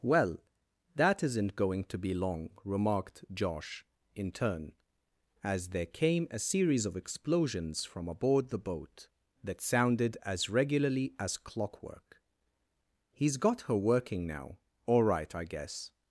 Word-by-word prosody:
"Well, - - +4 0.6
that 185 +6 +5
isn't 110 - 0
going 95 -1 0
to - - -7
be 95 +1 -2
long," 90 -3 -3 0.2
remarked 100 0 -1
Josh 95 -6 -4 0.3
in 100 -3 -5
turn 90 -7 -3 0.7
as 95 -3 -2
there 90 -2 -2
came 165 - +2
a 115 - -6
series 150 - +3
of 100 - -4
explosions 95 - -1
from 85 -1 -8
aboard 130 - +2
the 110 -4 -3
boat, 90 -6 -9 0.3
that - - -7
sounded 120 -1 +3
as 95 -1 -1
regularly 135 +2 +2
as - - -2
clockwork. - - -9 0.9
"He's 145 -1 +1
got 225 - +3
her 115 - 0
working 105 -4 +2
now, 70 -5 -9 0.3
all 120 0 +6
right, 90 -8 +1
I 85 -1 -5
guess." - - -8
105 Hz, 140 wpm, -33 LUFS, 90-130 Hz, 0.9 s, all